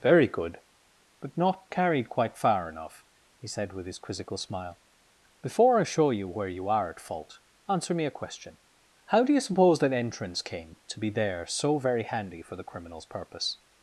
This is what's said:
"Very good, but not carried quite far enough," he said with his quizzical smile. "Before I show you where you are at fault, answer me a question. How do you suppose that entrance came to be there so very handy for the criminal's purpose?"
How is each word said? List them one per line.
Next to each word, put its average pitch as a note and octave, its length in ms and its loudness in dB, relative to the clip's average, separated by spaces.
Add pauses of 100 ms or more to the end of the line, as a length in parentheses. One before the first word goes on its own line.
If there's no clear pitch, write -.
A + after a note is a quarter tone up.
"Very C3 240 8
good, E2+ 360 -6 (580)
but - 180 -10
not F#3 320 -2
carried E3 400 0
quite A2+ 260 -2
far G2 320 2
enough," D#2+ 380 -14 (320)
he - 80 -18
said G#2 260 -6
with F#2 140 -8
his F2+ 140 -10
quizzical F#2+ 380 -8
smile. F2+ 420 -10 (640)
"Before A#3 360 4
I F#3+ 40 2
show D3+ 260 2
you G2+ 180 -2
where F#2+ 200 -4
you F#2 220 -6
are G#2 200 0
at - 100 -14
fault, - 400 -12 (300)
answer F3+ 240 -2
me E3 140 0
a - 100 -6
question. - 400 -12 (500)
How A#3 160 6
do C#4+ 100 4
you C4+ 80 4
suppose F3+ 380 6
that C#3 120 4
entrance A#2 480 -4
came E2 380 -12 (100)
to - 120 -12
be G#2+ 100 0
there G2+ 360 -2
so D3 300 0
very B2 280 0
handy F#2+ 380 -6
for - 140 -12
the F#2 100 -10
criminal's E2+ 420 -14
purpose?" - 500 -8 (260)